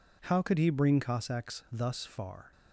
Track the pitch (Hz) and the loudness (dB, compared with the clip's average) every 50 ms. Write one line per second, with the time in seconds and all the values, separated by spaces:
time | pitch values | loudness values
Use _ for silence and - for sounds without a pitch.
0 | _ _ _ _ - - 180 185 180 - 196 156 160 170 147 131 143 143 143 139 | _ _ _ _ -2 0 0 0 2 2 2 4 4 2 4 4 4 6 4 4
1 | - - 123 117 - - 127 120 117 - - - - _ 120 110 120 123 120 - | 2 0 -4 -4 -4 -4 -6 -6 -6 -10 -14 -14 -12 _ -6 -4 -4 -4 -4 -6
2 | - - - - 98 92 95 95 95 - _ _ _ - | -12 -12 -10 -10 -10 -10 -12 -16 -20 -20 _ _ _ -20